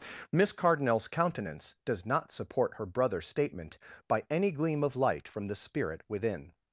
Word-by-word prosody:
Miss 200 +7 +6
Cardonnel's 140 - +3
countenance 170 +1 -2
does - - -2
not - - 0
support - - -1
her 110 - -6
brother's 125 +8 0
statement 90 - -3 0.3
by - - +2
any 185 +7 +3
gleam 150 -2 0
of 140 -2 0
light 130 0 +2
from 105 -1 -7
the 105 - -4
spirit 80 -3 -3
within. 105 -7 -3
135 Hz, 160 wpm, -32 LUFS, 105-160 Hz, 0.3 s, Miss